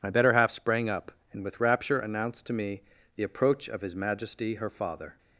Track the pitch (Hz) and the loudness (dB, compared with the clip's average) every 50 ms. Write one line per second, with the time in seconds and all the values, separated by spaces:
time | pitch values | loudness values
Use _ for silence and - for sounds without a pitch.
0 | - 98 95 120 120 127 117 120 117 113 - - _ 120 113 117 117 110 101 87 | -6 2 2 4 6 6 6 6 4 4 0 -4 _ 0 0 0 0 -2 -2 -4
1 | - - - _ _ _ - 104 98 98 - - 120 117 123 123 - - 147 127 | -6 -10 -20 _ _ _ -12 -8 -8 -8 -4 0 4 4 4 2 2 -2 -2 -2
2 | 110 107 107 107 110 117 117 - - - 123 110 104 101 101 98 _ _ _ _ | -2 -4 -4 -4 -4 -4 -6 -8 -6 -4 -4 -4 -2 -4 -6 -8 _ _ _ _
3 | _ _ _ - 104 95 _ - 131 135 143 139 - 117 113 98 98 95 85 95 | _ _ _ -4 -4 -4 _ 2 4 4 4 2 -2 -10 -8 -6 -6 -6 -6 -4
4 | 98 104 104 98 113 104 - - 117 110 110 - 110 101 - - 104 87 80 78 | -2 -2 -2 -2 -4 -10 -6 -6 -4 -4 -4 -4 -6 -8 -4 -4 -4 -4 -4 -8
5 | 78 73 - _ _ _ _ | -12 -16 -16 _ _ _ _